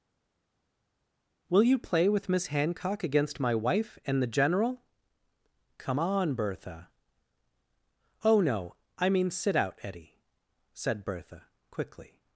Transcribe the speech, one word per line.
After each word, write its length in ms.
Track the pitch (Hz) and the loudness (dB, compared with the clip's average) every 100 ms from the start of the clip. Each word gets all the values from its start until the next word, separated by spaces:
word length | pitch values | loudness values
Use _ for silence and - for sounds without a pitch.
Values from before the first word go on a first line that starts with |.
| _ _ _ _ _ _ _ _ _ _ _ _ _ _ _ | _ _ _ _ _ _ _ _ _ _ _ _ _ _ _
Will 140 | 180 | 4
you 160 | 233 262 | 6 2
play 300 | - 165 185 | 2 2 2
with 200 | 208 - | 0 0
Miss 180 | 180 - | -2 0
Hancock 560 | 143 156 175 180 202 | -2 -2 -2 -6 -4
against 360 | 147 143 147 - | 0 2 0 -2
my 160 | 127 | 0
wife 440 | 113 110 185 220 - | 0 0 0 -2 -8
and 160 | - 135 | -4 -2
the 60 | 120 | 0
General? 540 | 113 143 185 233 254 _ _ _ _ _ _ _ _ _ - | 0 2 2 0 -4 _ _ _ _ _ _ _ _ _ -12
Come 200 | - 131 | -4 -2
on, 360 | 175 196 180 | 0 0 0
Bertha." 540 | 120 104 92 - 82 87 _ _ _ _ _ _ _ _ _ _ _ _ _ | 0 -2 -4 -10 -14 -16 _ _ _ _ _ _ _ _ _ _ _ _ _
"Oh 160 | 220 220 | 4 4
no, 340 | 165 107 87 - _ - | 4 0 -4 -12 _ -2
I 100 | 185 | 0
mean 220 | 190 185 | 2 0
sit 240 | - 208 | -2 -2
out, 240 | 160 95 - | 0 -2 -6
Eddie," 360 | 104 90 80 _ _ _ _ _ _ | -12 -12 -18 _ _ _ _ _ _
said 320 | - 143 107 | -8 -4 -4
Bertha, 400 | 98 90 - 82 - _ _ | -4 -8 -8 -20 -20 _ _
quickly. 500 | - - - - _ _ | -8 -8 -10 -20 _ _